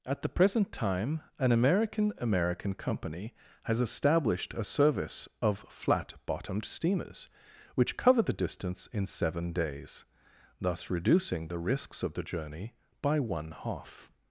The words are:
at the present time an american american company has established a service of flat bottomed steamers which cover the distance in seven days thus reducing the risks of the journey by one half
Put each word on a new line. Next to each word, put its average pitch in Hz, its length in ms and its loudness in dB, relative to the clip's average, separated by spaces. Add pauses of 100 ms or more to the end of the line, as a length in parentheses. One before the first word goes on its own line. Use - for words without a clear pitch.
at 135 200 -4
the - 60 0
present 202 420 4
time 110 500 0 (160)
an 127 140 4
american 202 640 4
american 95 560 2
company 95 640 -4 (300)
has 113 140 0
established 139 760 2
a 104 80 -2
service 127 680 0 (140)
of 104 160 2
flat - 540 -2 (120)
bottomed 95 400 -4
steamers - 640 -4 (460)
which - 220 2
cover 254 260 6
the 123 180 0
distance - 460 -4
in 101 180 -2
seven 85 480 -2
days 76 520 -4 (540)
thus 90 300 -4
reducing 90 600 2
the 85 100 -4
risks 101 420 -2
of 80 140 -2
the 87 80 -4
journey 80 500 -6 (300)
by 151 160 2
one 82 320 -4
half - 600 -10 (200)